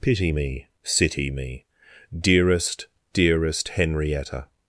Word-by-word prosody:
Pity 95 Hz, -10 st, +1 dB
me, 70 Hz, -4 st, -5 dB
city 70 Hz, -1 st, +1 dB
me, 65 Hz, -1 st, -10 dB, 0.5 s
dearest, 90 Hz, -1 st, +3 dB, 0.3 s
dearest 80 Hz, -3 st, +2 dB
Henrietta. 75 Hz, -4 st, -2 dB
80 Hz, 90 wpm, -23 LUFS, 70-90 Hz, 0.5 s, dearest